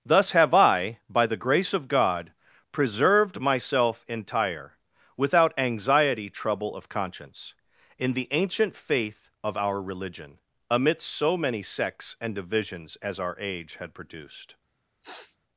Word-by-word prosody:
Thus - - +5
have - - +5
I, 100 +6 +5
by 120 -1 +3
the 110 -1 -3
grace 130 - +1
of 170 -9 -2
God, 90 - +1 0.4
preserved 160 - +3
myself 125 -3 +1
entire, 115 -4 -4 0.4
without 160 +4 +4
anxiety 125 -2 +2
trouble 105 0 -4
of - - -14
conscience, - - -8 0.5
in 130 0 0
the 130 0 -4
ancient 190 +6 +1
faith 110 -2 -3
of 105 - -4
our 100 -1 -2
religion, 95 -6 -10 0.3
amidst 140 +7 +2
so 155 +5 +1
many 125 - -2
sects - - -4
and 115 -1 -5
divisions 95 -4 -5
as 100 -1 -6
our 90 -1 -5
age 90 -6 -7
had - - -13
produced. - - -16
115 Hz, 130 wpm, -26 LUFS, 100-140 Hz, 0.5 s, Thus